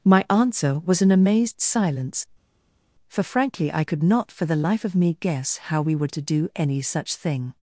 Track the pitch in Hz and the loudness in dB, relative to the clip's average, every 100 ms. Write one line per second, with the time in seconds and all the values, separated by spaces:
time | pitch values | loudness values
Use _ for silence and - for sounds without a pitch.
0 | 190 190 - 202 247 - 143 139 175 185 | 6 4 4 2 2 0 -2 -2 -2 2
1 | 196 190 190 220 233 - - 240 185 135 | 4 6 4 2 -2 -4 -4 0 -2 -2
2 | 131 - - - _ _ _ _ _ _ | -6 -8 -12 -20 _ _ _ _ _ _
3 | _ - 190 247 269 - 151 156 156 151 | _ -6 -2 -2 -2 -2 -2 -2 -2 0
4 | 165 233 - - 160 156 160 214 214 180 | 2 2 0 -6 -2 0 0 -2 0 2
5 | 175 160 190 139 135 - - 156 151 151 | 0 0 -4 -4 -4 -8 -4 -2 0 0
6 | 147 - 143 151 156 - 147 135 135 160 | -2 -4 -2 -2 -2 -2 -2 -2 -4 -6
7 | - - 170 135 123 - _ | -6 -6 -4 -4 -6 -12 _